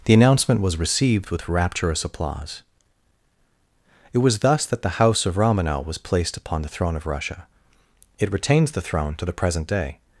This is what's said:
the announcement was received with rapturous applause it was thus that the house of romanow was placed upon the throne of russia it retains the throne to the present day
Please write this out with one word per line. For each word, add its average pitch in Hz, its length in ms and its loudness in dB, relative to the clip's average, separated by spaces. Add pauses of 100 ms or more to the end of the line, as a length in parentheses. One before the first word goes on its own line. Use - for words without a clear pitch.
the 113 80 6
announcement 120 480 6
was 90 180 -2
received 104 500 0
with - 200 -6
rapturous 87 540 -2
applause 71 600 -8 (1500)
it - 40 2
was 123 220 4
thus 143 260 2
that - 160 -4
the 92 160 -4
house 113 280 4
of 87 120 -2
romanow 90 480 0
was 80 140 -8
placed - 380 -2
upon 78 260 -6
the 76 60 -8
throne 85 260 -2
of 76 100 -8
russia 73 400 -8 (720)
it 98 140 -2
retains 147 400 2
the 92 100 -4
throne 76 340 -2
to 87 100 -8
the 87 80 -4
present 82 340 -2
day 82 340 -4 (180)